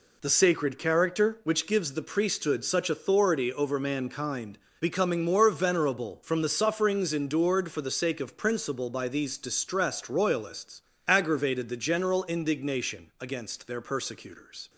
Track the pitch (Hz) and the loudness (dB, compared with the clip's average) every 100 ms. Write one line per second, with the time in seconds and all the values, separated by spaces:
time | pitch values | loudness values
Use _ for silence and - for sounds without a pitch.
0 | _ _ 143 - 185 165 147 120 160 160 | _ _ 0 6 6 4 -2 -2 2 4
1 | 180 180 214 220 156 160 - 214 151 139 | 2 2 0 0 -2 -2 2 0 0 -6
2 | 131 196 214 - 151 123 - 185 165 160 | -2 0 0 0 0 0 0 0 0 -2
3 | - 196 196 156 123 127 143 139 139 139 | 2 4 4 2 0 0 0 0 0 -2
4 | 127 143 151 131 107 101 _ _ 170 180 | -4 -4 -4 -4 -8 -12 _ _ -4 0
5 | 180 170 170 190 220 156 180 180 147 123 | 0 2 2 6 4 4 0 2 2 0
6 | 113 87 - 160 156 - 214 214 214 202 | -6 -8 -2 0 0 2 0 2 0 2
7 | 180 151 143 156 175 190 175 - 135 - | 0 -2 0 2 4 2 0 -4 -4 0
8 | 170 156 127 - 214 226 - 127 123 127 | 0 0 -6 -2 0 0 -2 -4 -4 -2
9 | 127 143 143 - 127 - - 185 165 - | -2 -2 -4 -6 -6 -4 -2 0 0 -2
10 | - 143 202 131 107 - - - _ _ | -4 0 2 0 -4 -14 -16 -20 _ _
11 | - 190 160 147 139 127 123 120 123 170 | 2 2 2 0 0 -2 -4 -4 -2 0
12 | 185 185 185 170 156 143 143 131 117 95 | 2 0 0 -2 0 -2 -2 -2 -4 -8
13 | 82 _ 127 127 107 - - 120 - 135 | -16 _ -8 -8 -8 -12 -8 -8 -4 -6
14 | - 107 95 - - - - | -4 -10 -14 -18 -18 -18 -18